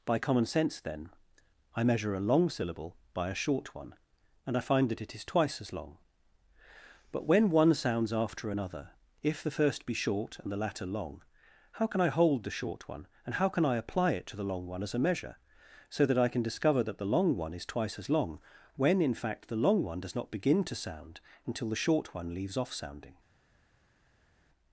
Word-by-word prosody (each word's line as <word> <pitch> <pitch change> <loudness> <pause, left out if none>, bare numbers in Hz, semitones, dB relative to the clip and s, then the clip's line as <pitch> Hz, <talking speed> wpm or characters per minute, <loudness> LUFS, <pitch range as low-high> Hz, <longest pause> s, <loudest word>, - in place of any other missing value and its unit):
By 115 - +2
common 125 -1 +3
sense, 160 +7 +1
then, 80 +1 -9 0.7
I 115 - 0
measure 110 -4 +2
a - - -3
long 155 - +4
syllable 85 - -6 0.2
by 90 0 -2
a 95 - -3
short 140 -3 -1
one, - - -13 0.5
and - - -2
I 125 - +2
find 135 0 +3
that 115 - -4
it 110 - -9
is - - -10
twice - - +2
as - - -12
long. - - -10 1.1
But - - -5
when 200 +7 +6
one 160 -1 +7
sounds 115 -5 0
after 110 -1 -2
another, 95 -7 -6 0.3
if 150 +1 -1
the 155 - -1
first 150 -2 +1
be 120 - -3
short 105 +2 -2
and - - -7
the 100 - -4
latter 105 -1 -4
long, 95 -6 -6 0.5
how 225 - 0
can 190 -4 -1
I 175 - +5
hold 150 -6 +4
the - - -6
short - - -6
one - - -11 0.2
and - - -3
how 190 +1 +3
can 170 -4 +2
I 125 -4 +2
apply 180 - +1
it - - -5
to 105 - -11
the 100 - -4
long 90 -2 -4
one 90 +2 -6
as 105 +2 -5
a 120 - +2
measure, 180 -2 -1 0.5
so 145 - +3
that 130 -1 +2
I 125 - +6
can 120 0 0
discover 125 +3 +2
that 110 -2 -7
the 100 - -4
long 175 - +3
one 80 0 -5
is 90 - -8
twice 110 -3 -3
as - - -10
long, 145 - 0 0.3
when, 175 +8 +4
in 135 -7 +3
fact, 110 -2 -6
the 115 - -5
long 195 - +4
one 85 +1 -6
does 95 -1 -9
not 120 - -5
begin 145 - +3
to - - -6
sound 80 -1 -9 0.3
until 115 - -4
the 110 - -2
short 155 +4 +1
one 85 -1 -7
leaves 95 +1 -6
off 130 0 -2
sounding? 75 -1 -9
115 Hz, 215 wpm, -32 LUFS, 100-150 Hz, 1.1 s, one